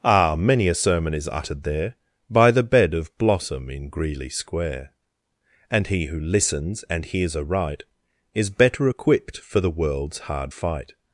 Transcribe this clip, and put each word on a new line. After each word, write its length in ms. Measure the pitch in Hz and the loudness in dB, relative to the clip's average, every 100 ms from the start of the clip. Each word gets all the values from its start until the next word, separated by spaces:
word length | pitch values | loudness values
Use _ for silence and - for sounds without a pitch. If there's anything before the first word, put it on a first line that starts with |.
Ah, 320 | 120 101 82 | 6 6 6
many 320 | 78 104 131 92 | 2 2 2 2
a 60 | |
sermon 400 | 85 101 87 80 | 2 2 2 0
is 140 | 76 71 | -4 -6
uttered 340 | 71 - 73 | -8 -8 -8
there 320 | 73 76 95 - _ _ _ | -6 -4 -4 -8 _ _ _
By 220 | 110 117 | 6 6
the 140 | 120 | 6
bed 320 | 117 131 90 | 4 4 4
of 200 | 82 80 _ | 0 -6 _
blossom 500 | 110 95 - 67 65 | 2 2 -2 -10 -8
in 200 | 69 71 | -10 -10
Greeley 400 | 82 80 69 67 | -6 -6 -6 -8
square. 640 | - - 85 82 65 67 _ _ _ _ _ _ _ _ | -10 -8 -6 -4 -6 -12 _ _ _ _ _ _ _ _
And 180 | 110 95 | -2 0
he 200 | 95 73 | -2 -2
who 120 | 80 | -4
listens 640 | 78 101 - 73 78 110 - | 0 0 0 -2 -6 -8 -6
and 160 | 85 | -8
hears 300 | - 95 90 | -4 -4 -2
aright, 480 | 80 73 95 80 73 - _ _ _ _ | -4 -4 -4 -4 -8 -16 _ _ _ _
Is 160 | 107 101 | -4 -4
better 400 | 98 123 - 135 | 4 4 4 -2
equipped 500 | - - 139 - - | 0 2 2 0 -20
for 240 | - 101 | -2 0
the 120 | 90 | 0
world's 480 | 80 76 69 76 - | 0 -2 -2 -6 -10
hard 340 | - 71 67 | -8 -6 -6
fight. 440 | - 87 76 - _ _ | -6 -6 -6 -10 _ _